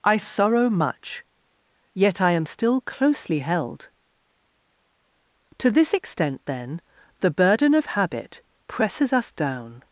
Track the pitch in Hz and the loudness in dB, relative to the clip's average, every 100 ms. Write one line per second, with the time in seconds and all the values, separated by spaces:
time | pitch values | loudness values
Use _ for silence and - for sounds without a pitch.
0 | 208 214 - - 208 233 247 190 143 - | 2 0 -2 0 2 4 2 2 0 -2
1 | - - _ _ _ _ _ _ _ 190 | -12 -16 _ _ _ _ _ _ _ 0
2 | 196 180 185 170 160 - 233 254 - - | 0 2 2 2 -2 -2 0 0 -4 0
3 | 277 285 - 156 135 175 123 - - _ | 2 2 -2 -4 0 -2 -4 -10 -18 _
4 | _ _ _ _ _ _ _ _ _ _ | _ _ _ _ _ _ _ _ _ _
5 | _ _ _ _ _ - 254 233 311 392 | _ _ _ _ _ -2 2 4 2 0
6 | - - 151 135 - 131 123 165 _ _ | -4 -4 -2 -2 -6 -8 -6 -10 _ _
7 | _ _ 180 151 185 214 294 311 - 208 | _ _ -2 4 4 4 4 2 2 -4
8 | 190 117 - - _ _ - - 131 - | -2 -4 -10 -18 _ _ -14 -4 -4 0
9 | 277 254 - - 147 127 117 120 _ | 0 0 -2 -4 -4 -4 -12 -18 _